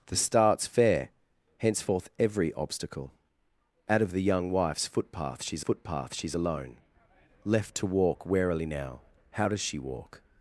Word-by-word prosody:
The - - -6
start's 110 -2 +5
fair 120 -2 +4 0.5
henceforth 95 -4 0
every 105 -8 +2
obstacle 70 0 -6 0.8
Out 110 +1 +4
of 105 -5 +1
the 95 +1 -1
young 90 -2 +2
wife's 90 -5 +1
footpath - - -5
she's - - -4
footpath - - -4
she's - - -5
alone 80 -8 -3 0.7
Left 110 0 0
to - - -1
walk 95 -4 +1
warily 90 -3 +1
now: 70 -5 -7 0.3
how 105 -1 +1
does 105 -2 -2
she 75 - -2
walk? 65 -3 -10
90 Hz, 145 wpm, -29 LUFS, 80-105 Hz, 0.8 s, start's